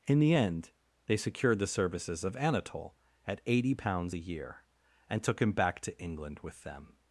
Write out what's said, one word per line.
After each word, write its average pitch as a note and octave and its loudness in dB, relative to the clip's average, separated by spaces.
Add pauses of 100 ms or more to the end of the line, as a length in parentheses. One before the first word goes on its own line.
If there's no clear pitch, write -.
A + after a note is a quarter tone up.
In C#3+ 6
the D3+ 8
end F#2+ 2 (340)
they A2 2
secured A2 2
the G2+ 2
services F2 -2
of F#2+ -4
Anatole C3 -4 (300)
at G2+ -6
eighty B2 2
pounds F2+ -2
a F2 -4
year, D#2+ -10 (440)
and A2 -2
took - -2
him G#2+ 4
back F2+ 2
to - -10
England D#2 -10
with - -14
them. C#2+ -16 (120)